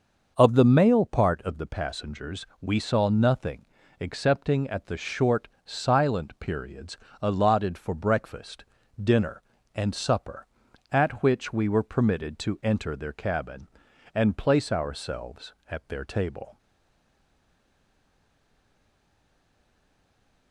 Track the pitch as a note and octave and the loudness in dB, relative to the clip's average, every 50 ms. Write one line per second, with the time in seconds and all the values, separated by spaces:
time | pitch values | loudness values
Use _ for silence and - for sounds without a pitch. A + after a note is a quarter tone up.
0 | _ _ _ _ _ _ _ - B2+ A#2 A#2 C3 B2 B2 B2+ D3 F#3+ A3+ B3 A3+ | _ _ _ _ _ _ _ 6 6 6 8 6 8 8 8 8 6 6 4 4
1 | F#3 - - B2+ G#2+ F#2 E2+ D#2 - F#2 D#2 D2+ D#2 - - - D#2+ C#2 - - | 0 0 2 2 2 2 2 0 -4 -8 -6 -6 -10 -8 -6 -6 -6 -6 -8 -10
2 | - D#2 D2 - - D2+ F2+ - - _ _ _ - A2 G#2+ G#2+ - - B2+ A2 | -12 -12 -12 -10 -10 -12 -12 -12 -14 _ _ _ -4 -2 -2 -2 -2 -2 0 0
3 | G#2 G2+ G#2+ G#2+ A2+ B2 C3 - - E2+ C#2 - _ _ _ _ _ _ _ _ | 2 2 2 2 4 2 2 0 -4 -10 -10 -10 _ _ _ _ _ _ _ _
4 | - F2 - - - C#3 C#3 - _ - C#3+ C#3 C#3 C3 G#2 F#2+ _ - F2 - | -10 -10 -10 -2 0 0 0 0 _ -2 -2 -2 -2 -4 -6 -10 _ -8 -10 -8
5 | - - - - C3 B2 A#2+ A#2 - - _ _ _ - - - - - B2+ C3+ | -8 -10 -2 0 2 2 2 0 -2 -10 _ _ _ -16 -14 -6 0 2 2 4
6 | D3 C#3+ A#2 F2+ D#2+ D2 - _ - - E2+ C#2+ B1+ C2+ C#2 C2+ D#2+ F2 - _ | 2 2 -2 -4 -6 -8 -14 _ -8 -6 -6 -6 -8 -12 -14 -16 -16 -18 -18 _
7 | - - - - - G#2 G2+ F#2 G2+ G#2 A2 G#2+ G2+ F#2+ E2+ - _ - F2+ D#2+ | -20 -20 -12 -4 -2 -2 2 4 4 4 4 4 2 -2 -6 -6 _ -8 -6 -2
8 | E2+ G#2+ A2 G#2+ - - - - - - - - - _ _ _ _ _ _ - | 0 0 0 0 0 -8 -16 -16 -16 -18 -20 -20 -20 _ _ _ _ _ _ -4
9 | G2+ G#2+ A#2 A#2 G2 - - - _ _ _ _ _ _ _ - G#2 G#2 F#2 - | 2 4 4 4 4 0 -6 -14 _ _ _ _ _ _ _ -4 -4 -4 -4 -4
10 | - - A#2+ - _ - - - - _ _ _ _ _ _ _ _ _ - C#3 | 0 0 0 0 _ -10 -16 -16 -20 _ _ _ _ _ _ _ _ _ 0 0
11 | D3 D#3 - - - C3+ B2+ - - - - A2 G#2+ G#2 G2+ A2 G#2+ _ - - | 0 0 -2 0 2 0 2 0 -4 -6 -4 -2 0 2 2 0 0 _ 0 2
12 | B2 G#2+ F#2 E2 D#2+ D#2 D#2 - - G#2+ G2 - - A2 G#2+ G2+ - - D2+ C2+ | 2 2 2 0 -4 -8 -10 -6 -6 -6 -6 -2 0 0 0 0 -2 -6 -8 -6
13 | D2+ D2+ D2 - - G#2 F2 D#2+ C#2+ C#2 C2+ C#2 - _ _ - _ _ _ _ | -8 -10 -10 -6 -6 -4 -4 -4 -6 -8 -14 -16 -18 _ _ -20 _ _ _ _
14 | _ - _ G#2+ A2+ G#2+ F#2 - - C#3 C#3 D3 - - A2 E2 D2+ D2 D2 - | _ -6 _ 2 2 2 2 2 0 2 2 2 0 -2 -4 -2 -2 -4 -8 -10
15 | - - C#2 B1 A#1+ B1 - - - - _ _ _ _ E2+ D#2+ _ _ D2 C2+ | -10 -10 -10 -10 -10 -14 -16 -18 -20 -20 _ _ _ _ -12 -12 _ _ -12 -12
16 | C#2 - - G#2 F#2+ E2 C#2 - - - - _ _ _ _ _ _ _ _ _ | -10 -6 -4 -4 -4 -4 -6 -12 -16 -18 -20 _ _ _ _ _ _ _ _ _
17 | _ _ _ _ _ _ _ _ _ _ _ _ _ _ _ _ _ _ _ _ | _ _ _ _ _ _ _ _ _ _ _ _ _ _ _ _ _ _ _ _
18 | _ _ _ _ _ _ _ _ _ _ _ _ _ _ _ _ _ _ _ _ | _ _ _ _ _ _ _ _ _ _ _ _ _ _ _ _ _ _ _ _
19 | _ _ _ _ _ _ _ _ _ _ _ _ _ _ _ _ _ _ _ _ | _ _ _ _ _ _ _ _ _ _ _ _ _ _ _ _ _ _ _ _
20 | _ _ _ _ _ _ _ _ _ _ | _ _ _ _ _ _ _ _ _ _